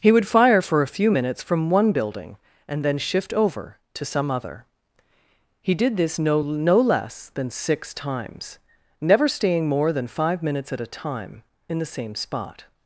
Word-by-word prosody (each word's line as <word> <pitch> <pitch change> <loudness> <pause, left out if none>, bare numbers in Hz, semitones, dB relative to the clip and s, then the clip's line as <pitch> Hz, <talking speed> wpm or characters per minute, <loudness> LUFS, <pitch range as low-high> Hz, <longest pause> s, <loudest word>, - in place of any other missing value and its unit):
He 215 - +8
would 230 -2 +5
fire 225 -3 +7
for 155 -4 +2
a 140 - -3
few 210 +2 +3
minutes 125 - 0
from 165 -2 -1
one 205 +4 +5
building 105 - -5 0.3
and 145 0 -4
then 145 0 +1
shift 185 +6 -2
over 215 -5 -1 0.2
to 145 - -6
some 140 0 -2
other. 125 -2 -6 1.0
He 185 - +1
did 235 +2 +1
this 165 -2 0
no 150 -1 +2
no 150 +6 +3
less 245 -1 0
than 135 -2 -5
six 155 +5 -3
times, 130 -7 -8 0.4
never 200 - +5
staying 175 - 0
more 150 +3 +1
than 130 -4 -3
five 165 +6 -2
minutes 145 -2 -3
at 125 -3 -5
a - - -13
time 115 -7 -9 0.2
in 165 -1 -4
the 160 -2 -5
same 115 -5 -8
spot. - - -7
155 Hz, 180 wpm, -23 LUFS, 140-190 Hz, 1.0 s, He